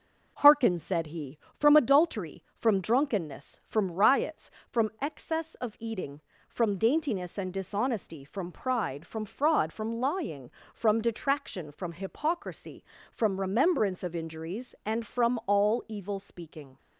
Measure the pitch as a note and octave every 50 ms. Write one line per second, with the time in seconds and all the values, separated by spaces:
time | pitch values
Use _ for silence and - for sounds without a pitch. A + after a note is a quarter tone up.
0 | _ _ _ _ _ _ _ - - C#4+ D4 - - G3+ F3+ E3 - - F#3 E3
1 | D#3+ D3 D#3 E3+ D3 C3 D3+ _ _ - _ _ - D4 D4 D4+ A#3+ G#3+ C#4 D4
2 | E4+ E4 - A3 F3 D#3 - - _ _ _ _ - A3+ G#3 F#3+ F3+ - A#3 C4
3 | D4+ - - F#3+ E3 D3+ C#3 - - - - - _ _ - A3 G3+ F3+ E3 F3
4 | G3+ A#3 C#4 B3 F3 A#2+ - - - - _ - - _ - A#3+ A3 G#3+ _ _
5 | C4 D#4 _ - - - D#4+ D#4+ D#4+ - - - - A3 - _ A#3 A3+ A3 F#3
6 | E3+ C#3 C#3 D3+ _ _ _ _ _ _ _ - A#3 G#3 G3+ F3 A3 A#3 C#4+ E4
7 | D#4 D4 G#3+ F#3 F3+ F3 - - F#3 F#3 F3 F#3+ F#3 - - G3+ A#3+ C#4 B3 G3
8 | - - F3 C#3+ C3+ - - G3+ F3 F3+ D#3+ - - C4 B3+ A#3 F#3 C#3+ C3 D3
9 | E3+ - - A3 G#3+ - - - C#4+ D#4 D#4 G#3 D#3 E3 - - G#3+ A3+ A#3 A3+
10 | A#3+ C4+ E4+ G4 D#4+ F#3 D3+ C#3 C3 A#2+ - - - - _ - - A3 G#3+ A3+
11 | G#3 A#3 A3+ - - C#4 C#4 C#4+ _ - - G3 D3+ D3 - - F#3 E3+ D#3+ E3
12 | F3+ - - - - D#4 F4 - - F#3+ D#3+ - - E3 C#3 - _ _ - -
13 | - - _ - A#3 G#3 F#3+ F#3+ G3 F#3 G3 A3 D4 F#4 E4+ B3 A3 G3 F#3 -
14 | - F3 D#3 E3+ E3 D#3+ D#3 D#3+ D#3+ D#3+ F#3 A#3 B3+ - - _ _ G#3 A3 A#3
15 | A3+ - - B3 A#3+ A#3+ B3 A#3+ - - G3+ G3+ G3+ G#3 A3 B3 - - G#3+ G#3
16 | F3+ F#3+ G3+ G3 - - - - E3+ D3+ - D#3 C#3+ C3+ C3 _ _ _ _